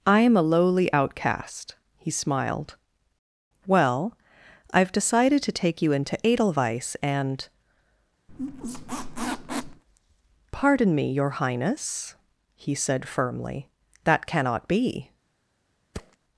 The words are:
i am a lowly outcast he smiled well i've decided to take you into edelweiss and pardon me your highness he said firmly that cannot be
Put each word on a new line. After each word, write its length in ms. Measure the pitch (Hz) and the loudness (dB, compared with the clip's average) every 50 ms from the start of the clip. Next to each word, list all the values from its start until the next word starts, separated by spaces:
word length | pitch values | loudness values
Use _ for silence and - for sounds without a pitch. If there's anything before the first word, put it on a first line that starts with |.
| _ | _
i 160 | 196 202 214 | 4 6 6
am 140 | 233 240 233 | 6 6 6
a 60 | 190 | 6
lowly 500 | 160 156 165 170 180 185 185 185 185 - | 6 4 4 4 4 4 4 2 2 2
outcast 800 | - 143 135 - - - - 120 110 - - - - - - - - _ _ _ _ | 2 2 2 0 -2 -2 -2 -2 -2 -2 -6 -12 -14 -16 -16 -18 -20 _ _ _ _
he 140 | _ - 160 | _ -8 -6
smiled 640 | - - - 151 139 131 123 110 110 - 151 - - _ _ _ _ _ _ _ _ _ _ _ _ _ _ _ _ _ _ | -6 -4 -2 -2 -2 -2 -2 -2 -4 -4 -6 -12 -16 _ _ _ _ _ _ _ _ _ _ _ _ _ _ _ _ _ _
well 500 | 190 190 185 147 127 123 131 175 233 - _ _ _ _ _ - - - _ _ _ | 2 2 4 4 2 2 0 -4 -6 -8 _ _ _ _ _ -20 -20 -20 _ _ _
i've 200 | - 180 190 185 | 2 2 2 2
decided 500 | - 208 - - - 226 247 269 294 277 | 0 -2 0 2 2 4 4 4 4 2
to 100 | - - | 0 -2
take 300 | - - - 170 165 - | -4 0 -2 -2 0 2
you 80 | 175 156 | 0 2
into 260 | 143 139 139 - - - - | 2 0 0 -2 -4 0 2
edelweiss 720 | 226 240 247 226 202 151 147 127 113 113 123 - - - - | 2 2 4 2 2 2 2 0 0 -2 -4 -6 -8 -8 -4
and 460 | - 143 139 139 139 135 135 135 - - _ _ _ _ _ _ _ _ _ _ _ _ _ _ _ _ - - 262 285 - - - 233 - - - - 254 254 - - - - 233 254 - - - - - - - - - - _ _ _ _ _ _ _ _ _ _ _ _ _ _ | -4 -2 -2 0 -2 -2 -4 -6 -8 -16 _ _ _ _ _ _ _ _ _ _ _ _ _ _ _ _ -12 -10 -10 -10 -10 -12 -12 -12 -12 -12 -12 -12 -10 -10 -10 -10 -8 -6 -6 -6 -6 -8 -10 -8 -8 -8 -8 -10 -16 -20 _ _ _ _ _ _ _ _ _ _ _ _ _ _
pardon 440 | - - - 285 277 254 240 196 160 | -6 0 2 2 4 4 4 4 4
me 160 | 143 131 127 | 2 0 0
your 200 | 131 139 139 139 | 0 0 0 -2
highness 840 | 131 - 143 127 123 120 123 180 277 - - - - - - - - _ _ _ _ _ _ _ _ | -2 -2 -4 -2 -2 -2 -2 -2 -4 -4 -6 -10 -10 -10 -12 -14 -18 _ _ _ _ _ _ _ _
he 180 | _ - - 143 | _ -6 -6 -4
said 320 | - - - 135 131 135 | -4 -2 -2 -2 -4 -4
firmly 640 | - - - 131 123 120 120 120 123 131 139 135 _ _ _ _ _ _ _ _ | -6 -4 -2 -2 -2 -4 -8 -8 -8 -8 -10 -12 _ _ _ _ _ _ _ _
that 200 | 170 156 - - | 2 2 2 0
cannot 400 | - - 160 131 127 117 - - | -4 -2 -2 0 0 -2 -4 -2
be 460 | - 170 220 254 220 - - 131 _ _ _ _ _ _ _ _ _ _ _ _ _ _ _ _ _ _ - _ _ _ _ _ _ _ | -2 0 0 0 -2 -4 -6 -12 _ _ _ _ _ _ _ _ _ _ _ _ _ _ _ _ _ _ -18 _ _ _ _ _ _ _